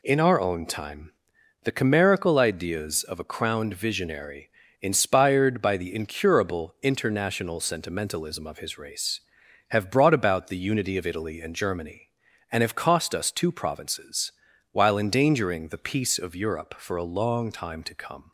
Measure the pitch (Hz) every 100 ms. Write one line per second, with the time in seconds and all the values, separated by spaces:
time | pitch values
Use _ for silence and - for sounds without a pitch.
0 | - 143 170 165 92 85 82 - 76 73
1 | 78 _ _ _ _ _ - - 131 156
2 | 185 190 185 147 120 92 87 80 78 78
3 | - 87 82 - 113 113 110 92 110 95
4 | 87 76 73 71 - _ _ _ 98 95
5 | - 135 139 139 135 120 104 101 90 107
6 | 107 - 202 151 90 85 82 _ 135 135
7 | 117 104 98 - 90 82 - 82 - 92
8 | 104 87 78 80 78 76 - - 71 71
9 | - - _ _ _ _ _ 113 92 127
10 | 151 151 104 92 - 92 92 107 95 95
11 | 85 80 80 80 82 80 101 90 76 -
12 | _ _ _ _ _ 117 117 - 160 170
13 | - 85 - - 180 - 82 73 - -
14 | - - - _ _ _ _ 104 104 104
15 | 104 127 147 143 95 85 80 82 - 143
16 | 127 - 90 90 107 82 82 - - 87
17 | 85 90 117 120 113 - 82 80 78 78
18 | - 69 78